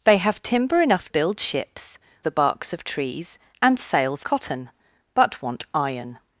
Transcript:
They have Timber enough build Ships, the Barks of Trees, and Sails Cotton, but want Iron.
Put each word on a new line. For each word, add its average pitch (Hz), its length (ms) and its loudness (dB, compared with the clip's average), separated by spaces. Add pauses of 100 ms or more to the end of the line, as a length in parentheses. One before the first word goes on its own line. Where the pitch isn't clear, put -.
They 208 140 8
have 202 240 0
Timber 254 400 2
enough 247 280 2
build 165 320 0
Ships, - 580 -6 (240)
the 151 100 0
Barks - 400 0
of 170 120 -8
Trees, 143 560 -6 (200)
and 254 200 4
Sails 139 440 0
Cotton, 131 460 -4 (440)
but - 280 2
want 123 320 -6
Iron. 123 460 -4 (200)